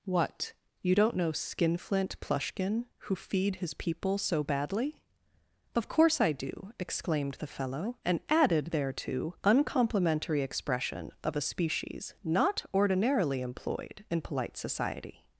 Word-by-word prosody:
"What? 180 Hz, -4 st, 0 dB, 0.3 s
You 185 Hz, 0 st, +4 dB
don't 215 Hz, +3 st, +5 dB
know 170 Hz, -3 st, +1 dB
skinflint 175 Hz, +5 st, 0 dB
Plushkin 190 Hz, +10 st, -1 dB
who 195 Hz, -, -2 dB
feed 190 Hz, +1 st, -1 dB
his 175 Hz, -4 st, -4 dB
people 185 Hz, +5 st, -1 dB
so 165 Hz, -6 st, +1 dB
badly?" 175 Hz, -, -2 dB, 0.7 s
"Of 235 Hz, -2 st, 0 dB
course 320 Hz, 0 st, +5 dB
I 160 Hz, -, +5 dB
do!" 150 Hz, -, -7 dB
exclaimed 150 Hz, -6 st, -1 dB
the 155 Hz, -, -7 dB
fellow, 140 Hz, -, -4 dB
and 175 Hz, -1 st, +1 dB
added 285 Hz, -, +5 dB
thereto 140 Hz, 0 st, -2 dB
uncomplimentary 205 Hz, -, +3 dB
expression 130 Hz, -1 st, -2 dB
of 155 Hz, -1 st, -1 dB
a -, -, +1 dB
species 160 Hz, +3 st, -2 dB
not 190 Hz, -, +2 dB
ordinarily 195 Hz, -, +3 dB
employed 125 Hz, +10 st, -6 dB
in 170 Hz, -1 st, 0 dB
polite 130 Hz, -6 st, -4 dB
society. -, -, -4 dB
175 Hz, 130 wpm, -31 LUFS, 150-200 Hz, 0.7 s, don't